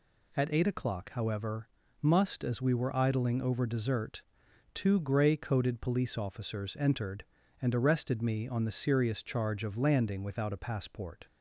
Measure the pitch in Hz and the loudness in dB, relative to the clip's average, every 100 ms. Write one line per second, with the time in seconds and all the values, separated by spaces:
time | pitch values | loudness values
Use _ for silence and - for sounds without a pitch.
0 | _ _ _ - 147 156 170 - 123 90 | _ _ _ -2 0 2 2 0 -4 -4
1 | - 123 110 107 110 110 - _ _ _ | -6 -2 0 0 -2 -6 -8 _ _ _
2 | 147 175 196 - 135 117 131 120 127 131 | 2 4 2 -2 -4 0 0 0 0 2
3 | 131 131 120 123 127 123 120 113 110 123 | 2 2 0 0 0 0 0 0 0 -2
4 | 110 - _ _ _ _ _ - 196 202 | -4 -10 _ _ _ _ _ -2 2 2
5 | 139 139 147 156 - 131 127 120 127 123 | 4 4 6 4 2 2 2 0 -2 0
6 | 123 - 101 - 104 104 98 - 143 139 | 0 -2 -6 -6 -8 -6 -6 0 0 2
7 | 101 98 - _ _ _ 123 120 135 156 | -2 -6 -14 _ _ _ 0 2 4 2
8 | - 117 113 110 120 120 113 - - 135 | 0 0 0 -2 -2 -2 -2 -2 0 2
9 | 120 107 - 120 110 104 107 104 143 143 | 2 -2 -4 -2 -2 -2 -4 0 2 4
10 | 110 98 101 104 107 101 - 107 - - | 2 -2 -4 -4 -4 -4 -6 -6 -8 -10
11 | 90 - - _ | -10 -12 -20 _